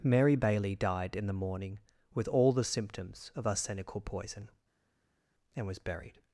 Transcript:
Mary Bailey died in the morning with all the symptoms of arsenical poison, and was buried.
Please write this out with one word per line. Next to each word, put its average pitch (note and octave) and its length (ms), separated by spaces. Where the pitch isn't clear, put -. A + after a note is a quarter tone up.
Mary C3+ 320
Bailey G#2+ 400
died F#2 400
in G#2 120
the G2 60
morning F#2+ 440
with A2+ 140
all C3 260
the B2+ 100
symptoms - 720
of A#2 100
arsenical G2+ 540
poison, G2+ 500
and A2+ 120
was F#2+ 100
buried. F#2 400